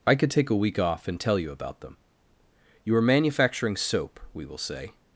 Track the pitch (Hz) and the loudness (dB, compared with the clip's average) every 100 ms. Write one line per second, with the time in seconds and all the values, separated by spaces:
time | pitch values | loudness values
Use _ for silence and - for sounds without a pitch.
0 | - 135 143 151 139 104 104 98 87 82 | 4 4 4 2 2 2 2 0 0 -2
1 | - 87 113 104 78 71 65 - - - | -6 -4 0 0 -2 -8 -10 -10 -16 -18
2 | _ _ _ _ _ _ _ _ 107 113 | _ _ _ _ _ _ _ _ 0 2
3 | 117 139 156 143 127 - 113 98 - 101 | 4 4 2 2 0 2 -4 -2 -2 -2
4 | 69 - - - 71 73 - 135 120 _ | -4 -12 -14 -12 -12 -10 -10 -10 -12 _
5 | _ | _